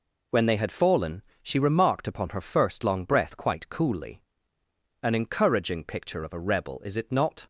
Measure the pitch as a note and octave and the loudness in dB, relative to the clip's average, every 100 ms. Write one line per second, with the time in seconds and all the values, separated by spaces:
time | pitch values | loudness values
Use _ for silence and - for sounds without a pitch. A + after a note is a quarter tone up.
0 | _ _ _ A#2+ A2+ G#2+ G#2+ - F3 E3+ | _ _ _ 2 4 2 0 2 4 4
1 | E2 F2 _ _ - C#3 C#3+ D#3+ F3+ G2+ | 0 -6 _ _ -4 0 2 4 2 2
2 | - - F2+ G#2 - E3 A2 - G#2+ F#2+ | -6 -6 -4 -6 -2 2 2 2 0 0
3 | F2 C#3 F2+ - - E2+ - - D#3+ F#2 | 2 0 0 -2 -4 -4 -8 -2 -2 -2
4 | A#1 A#1 _ _ _ _ _ _ _ _ | -6 -14 _ _ _ _ _ _ _ _
5 | A#2 A2+ A2+ - G#3 A2 F2 E2+ - - | 0 0 -2 2 2 2 0 -6 -6 -10
6 | - E2 D#2 E2+ F2+ F#2+ D2 C2+ G2+ G2+ | -8 -8 -8 -6 0 0 -2 -10 -6 -6
7 | - B2+ D#3 - | -2 0 0 -2